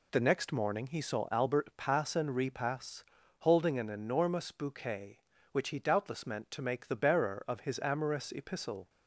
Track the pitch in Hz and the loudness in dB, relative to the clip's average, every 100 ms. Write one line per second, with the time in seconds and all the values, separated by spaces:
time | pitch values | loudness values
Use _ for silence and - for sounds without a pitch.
0 | _ 127 123 180 - 131 104 104 127 156 | _ 2 4 4 0 0 0 -2 -4 -6
1 | - 120 - 113 127 147 - - - 143 | -2 -2 0 2 4 2 0 -6 0 0
2 | 147 170 151 127 131 127 120 131 - - | 2 -2 0 0 -2 -2 -4 -4 -10 -14
3 | - _ _ _ 160 170 160 131 107 107 | -18 _ _ _ 6 6 6 0 -2 -4
4 | 107 131 175 175 - - 143 - 127 101 | 0 2 2 0 -4 -8 -8 -6 -6 -6
5 | 101 110 _ _ _ 139 - 143 - 180 | -8 -18 _ _ _ -2 -2 -4 2 2
6 | - 110 - 107 110 - 127 123 - 117 | 2 -8 -6 -6 -6 -6 -4 -4 -4 2
7 | 143 170 107 98 - 117 143 127 143 147 | 4 4 2 -2 -6 -4 -4 -4 -2 0
8 | 151 147 - 139 - 190 - 101 92 _ | 0 -2 -4 -10 -8 -6 -6 -8 -10 _